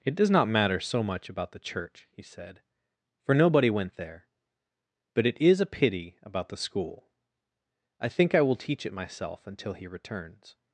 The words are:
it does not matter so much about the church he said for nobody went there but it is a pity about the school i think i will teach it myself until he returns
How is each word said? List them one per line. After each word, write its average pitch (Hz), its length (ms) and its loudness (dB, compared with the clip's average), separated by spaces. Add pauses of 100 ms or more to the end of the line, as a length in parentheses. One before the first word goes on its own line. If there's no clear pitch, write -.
it 135 120 -2
does 202 160 2
not 160 160 4
matter 104 320 2
so - 240 -2
much 95 260 -6
about 92 220 -8
the - 80 -18
church - 520 -12
he - 100 -20
said 92 400 -18 (640)
for 135 120 4
nobody 147 340 6
went 101 260 -2
there 82 320 -14 (880)
but 113 120 2
it 120 140 -2
is 185 220 6
a 190 40 2
pity 92 580 -2
about 95 260 -6
the 101 80 -12
school - 520 -6 (920)
i 120 100 -4
think 175 240 2
i 170 80 6
will 131 140 2
teach - 300 -8
it - 80 -8
myself 90 540 -12
until 98 280 -10
he 95 120 -14
returns 90 680 -14 (180)